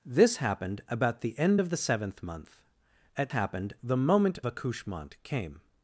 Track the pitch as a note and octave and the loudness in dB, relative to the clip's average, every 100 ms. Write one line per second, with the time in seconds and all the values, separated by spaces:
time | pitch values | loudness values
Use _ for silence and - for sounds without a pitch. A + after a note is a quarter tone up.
0 | - B2+ A#3 - A#2+ G2 F#2 G2+ - A#2 | 0 6 6 6 -2 -2 -4 -6 -6 0
1 | A#2+ A2+ A#2 B2+ E3+ G3+ F3+ E3+ - A2+ | 0 0 -6 0 2 4 2 -2 0 -2
2 | G2+ - F2 E2 D2+ - _ _ _ _ | -2 -6 -10 -10 -14 -20 _ _ _ _
3 | _ - C#3 B2+ G2 F#2 G2 - A#2+ B2+ | _ -6 -2 -2 -2 -2 -6 -8 -2 0
4 | C3+ G3+ G3 F3+ B2 - C3 A2+ - F2 | 4 4 4 0 -8 -4 -6 -6 -6 -8
5 | D2 - - C#3 E2 D2 _ _ | -10 -16 -6 -6 -6 -12 _ _